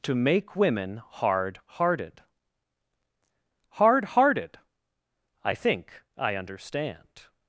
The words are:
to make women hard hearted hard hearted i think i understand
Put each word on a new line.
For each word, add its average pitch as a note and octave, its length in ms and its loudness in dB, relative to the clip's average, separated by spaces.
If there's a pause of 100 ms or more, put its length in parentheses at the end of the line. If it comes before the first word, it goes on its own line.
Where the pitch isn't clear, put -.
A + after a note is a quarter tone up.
to C#3 120 -2
make C#3+ 400 0
women A2 420 0
hard F#2+ 680 -2
hearted E3 580 -4 (1500)
hard A3+ 360 4
hearted A3 520 2 (840)
i G#2 120 0
think - 500 -4 (120)
i G#2+ 200 -4
understand G2 920 -10 (200)